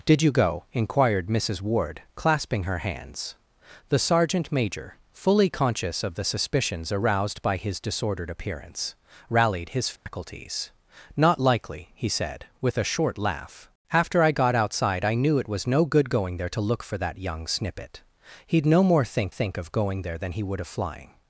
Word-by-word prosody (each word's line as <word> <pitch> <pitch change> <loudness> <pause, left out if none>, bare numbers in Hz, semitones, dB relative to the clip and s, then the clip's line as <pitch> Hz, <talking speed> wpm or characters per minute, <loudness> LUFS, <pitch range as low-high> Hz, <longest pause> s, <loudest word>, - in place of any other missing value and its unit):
"Did 155 -1 +6
you 155 - +6
go?" 130 -1 +2
inquired 110 -5 +2
Missus 110 -3 0
Ward, 110 +3 -2
clasping 155 - +1
her 90 -1 -3
hands. - - -7 0.5
The - - +4
sergeant 170 -1 +2
major, 125 - -3
fully 195 +1 +4
conscious 110 - -1
of - - -4
the - - -4
suspicions 80 0 -1
aroused 100 -1 0
by 100 - +1
his 95 -1 -5
disordered 100 -5 -3
appearance, 85 0 -6 0.3
rallied 110 -7 +2
his 130 -3 -1
faculties. - - -8 0.5
"Not 160 -1 +6
likely," 130 -5 0
he - - -4
said, - - -3 0.2
with - - 0
a - - +2
short - - 0
laugh. - - -5 0.2
"After 170 0 +4
I 155 - +6
got 125 -3 +3
outside 100 -3 +1
I 110 +2 +2
knew 140 +4 +3
it 120 - -3
was 100 +2 -4
no 140 +6 +5
good 145 -4 +3
going 90 -6 -1
there 90 0 -4
to 110 - -3
look 115 +3 -1
for 105 - -6
that 90 -1 -4
young 80 -4 -7
snippet. - - -4 0.5
He'd 165 -2 +3
no 165 +5 +7
more 165 -9 +5
think 100 -2 -3
think 95 0 -4
of 90 -1 -8
going 100 -4 -1
there 85 -2 -6
than 90 -1 -6
he 110 - -4
would 95 0 -4
of - - -8
flying. - - -7
110 Hz, 180 wpm, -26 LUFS, 95-140 Hz, 0.5 s, no